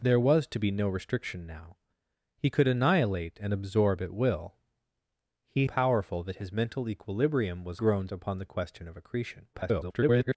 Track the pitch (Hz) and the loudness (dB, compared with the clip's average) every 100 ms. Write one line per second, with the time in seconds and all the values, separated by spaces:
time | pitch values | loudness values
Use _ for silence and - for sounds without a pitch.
0 | 123 120 123 160 143 113 104 98 101 92 | 4 4 6 2 2 -2 0 0 -2 -2
1 | - 123 - 90 82 80 80 - _ _ | -4 -6 -4 -10 -12 -14 -16 -20 _ _
2 | _ _ _ _ 143 - 131 123 135 185 | _ _ _ _ 0 4 4 4 4 4
3 | 110 92 82 - 101 101 98 110 104 92 | 2 0 -4 -6 -4 -2 2 4 4 2
4 | 92 95 127 82 82 _ _ _ _ _ | -4 0 0 0 -6 _ _ _ _ _
5 | _ _ _ _ _ 135 135 - 127 117 | _ _ _ _ _ -2 0 0 2 2
6 | - 87 90 - 95 104 113 - 117 104 | 0 -6 -6 -8 -6 -4 -2 -4 -6 -6
7 | - 101 151 147 101 87 87 85 110 101 | -6 -2 0 0 -2 -4 -8 0 2 2
8 | 95 90 - 92 92 - 90 - 82 85 | -2 -6 -6 -6 -6 -6 -6 -8 -16 -16
9 | - 120 120 - - - 90 98 87 - | -8 -6 -6 -12 -18 -10 -2 -2 -2 0
10 | 120 123 127 | 4 4 4